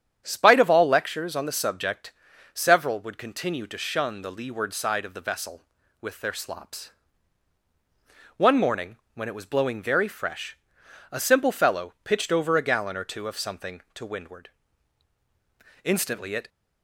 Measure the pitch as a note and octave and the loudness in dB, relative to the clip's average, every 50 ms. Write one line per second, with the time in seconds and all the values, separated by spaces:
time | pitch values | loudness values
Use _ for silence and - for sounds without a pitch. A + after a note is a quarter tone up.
0 | _ _ _ _ _ - - - - G#3 B3 C4 A#3 E3+ E3 E3 E3+ C#3+ C3 D3+ | _ _ _ _ _ -12 -4 6 8 8 8 8 6 6 6 6 6 6 4 2
1 | - - - D#3 E3 F3 D3+ C#3+ C#3 D3+ - - - A2 G2 F#2 - F#2+ G#2 _ | 2 0 -8 -8 -8 -6 -6 -6 -6 -4 -4 -2 -2 -2 -4 -2 -4 -4 -4 _
2 | - - _ _ _ _ - - - - _ - - E3+ F3 F3 D3 C#3 A2+ G#2 | -12 -20 _ _ _ _ -20 -20 -20 -16 _ -2 6 6 6 6 6 -2 -4 -4
3 | G2 A2+ G2+ - - A2+ G2+ - - F3+ F3 C3+ G#2+ G2 - F#2+ - - - E3 | -6 -12 -12 -12 -14 -12 -10 -6 -4 -4 -4 -4 -6 -8 -10 -10 -8 -4 -2 -2
4 | D3 B2 G#2+ G2 F#2+ F#2+ F#2 G#2 A#2+ C3 A#2+ A2+ G#2+ G2+ - - - A2 G#2+ G#2 | -2 -4 -6 -8 -10 -10 -10 -10 -12 -10 -4 -4 -6 -4 -4 -4 -2 -2 -2 -2
5 | G2+ F#2+ F#2 G#2 F2 G#2 F#2+ - - - E2+ - _ _ _ _ _ _ _ _ | -4 -6 -12 -8 -6 -6 -6 -6 -8 -12 -14 -18 _ _ _ _ _ _ _ _
6 | - G#2+ - - - G#2+ - - - - F2+ - - _ - - - - _ _ | -12 -12 -12 -8 -8 -8 -8 -8 -10 -10 -12 -12 -12 _ -16 -16 -16 -18 _ _
7 | _ _ _ _ _ _ _ _ _ _ _ _ _ _ _ _ _ _ _ _ | _ _ _ _ _ _ _ _ _ _ _ _ _ _ _ _ _ _ _ _
8 | _ _ _ - - - _ - E3+ A#3+ C#4 C4+ F#3+ B2 A2+ F#2+ F2+ F#2 A2+ _ | _ _ _ -20 -20 -20 _ 6 6 6 6 6 4 2 0 0 -4 -10 -12 _
9 | _ _ _ A2+ A2+ A2+ G2 G#2+ G2 _ - C#3 C3+ C3 A#2 A2 - A#2 C3 E3+ | _ _ _ -8 -6 -6 -6 -8 -8 _ 0 2 2 2 -2 -4 -4 0 0 0
10 | G#3 G#3 - - - E2+ - - - - - _ _ _ _ _ _ - - - | 0 -2 -6 -8 -8 -8 -6 -8 -14 -14 -16 _ _ _ _ _ _ -20 -20 -20
11 | - - - C3 - - B3+ C4+ C4+ C4 - - D#3+ B2+ G2+ F2+ F2+ F2 _ _ | -18 -10 -8 -6 4 4 4 6 6 0 2 4 4 4 4 2 -6 -10 _ _
12 | _ - G#3 G#3+ - - E3+ E3 D#3 D#3+ D#3+ D#3+ C3+ C3+ B2+ A2+ G#2 G2 F#2 F#2+ | _ -2 -2 0 0 0 0 0 2 2 2 2 2 2 0 0 0 -4 -6 -6
13 | F#2 - - A2 G#2 G#2+ G#2 - - G#2+ F#2+ F2 - F#2 F2+ E2+ _ _ _ - | -8 -8 -10 -8 -8 -8 -6 -6 -8 -8 -8 -8 -10 -12 -12 -12 _ _ _ -14
14 | B2 G#2 G#2 G2 F2 E2 F2+ F2+ F2+ - _ _ _ _ _ _ _ _ _ _ | -10 -8 -8 -10 -10 -12 -20 -20 -20 -20 _ _ _ _ _ _ _ _ _ _
15 | _ _ _ _ _ _ _ _ _ _ _ _ _ - - _ _ D#3 G3 F#3+ | _ _ _ _ _ _ _ _ _ _ _ _ _ -20 -20 _ _ -2 0 0
16 | - - A#2+ G#2+ F#2+ G2 G2+ A2+ - - _ _ _ _ _ _ | 0 -4 -6 -8 -6 -6 -6 -6 -6 -8 _ _ _ _ _ _